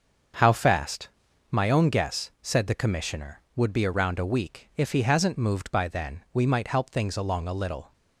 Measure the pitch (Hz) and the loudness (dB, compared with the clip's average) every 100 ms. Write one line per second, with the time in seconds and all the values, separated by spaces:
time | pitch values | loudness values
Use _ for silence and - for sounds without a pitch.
0 | _ _ _ - 117 117 135 85 71 - | _ _ _ 4 4 6 2 2 -2 -10
1 | - _ _ _ _ 113 101 143 165 120 | -14 _ _ _ _ -2 2 4 4 2
2 | - - - _ - 127 101 110 110 85 | -2 -6 -10 _ -2 -2 0 -2 -2 -2
3 | - 80 73 - _ - 117 107 101 92 | -4 -8 -10 -16 _ -2 0 0 0 0
4 | 92 90 90 123 90 - - - 143 147 | 0 0 0 0 -2 -10 -12 -4 0 2
5 | 120 151 185 143 110 98 - 101 87 87 | 4 4 2 0 0 -2 -2 -2 -2 -4
6 | 82 78 _ 123 127 127 - 131 - 131 | -6 -10 _ 0 2 0 0 -2 -2 -2
7 | 104 101 98 90 85 95 92 76 - _ | -2 -2 -2 -2 -2 -4 -4 -6 -10 _
8 | _ _ | _ _